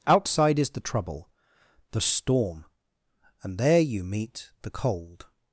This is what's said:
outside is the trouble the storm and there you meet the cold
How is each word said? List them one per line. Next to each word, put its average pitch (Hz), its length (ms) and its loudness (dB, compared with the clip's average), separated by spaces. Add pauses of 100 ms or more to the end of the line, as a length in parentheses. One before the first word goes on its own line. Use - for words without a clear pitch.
outside 151 500 4
is 143 140 0
the - 80 -8
trouble 85 500 -6 (600)
the 110 100 -2
storm 98 640 -2 (800)
and 95 160 -8
there 151 200 6
you 123 240 0
meet 107 480 -8 (120)
the - 80 -10
cold 87 580 -4 (260)